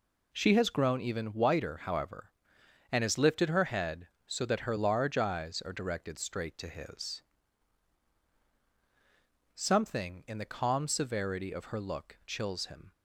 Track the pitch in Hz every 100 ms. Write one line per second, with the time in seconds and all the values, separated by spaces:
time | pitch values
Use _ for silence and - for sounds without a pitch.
0 | _ _ _ - 214 208 226 - 131 127
1 | 117 113 110 107 120 165 95 78 - 82
2 | 69 - - _ _ _ - _ _ 120
3 | 113 - 147 151 170 175 180 107 85 82
4 | 87 _ _ - 120 113 - 110 104 110
5 | 143 139 107 87 80 - - 90 92 82
6 | - 76 - 98 82 - 85 82 - -
7 | - - _ _ _ _ _ _ _ _
8 | _ _ _ _ _ _ _ _ _ _
9 | _ _ _ _ _ - - 202 220 123
10 | 90 92 - 110 104 - 123 135 151 -
11 | 131 110 98 92 95 - - 110 98 76
12 | - - - - 104 90 - 71 92 _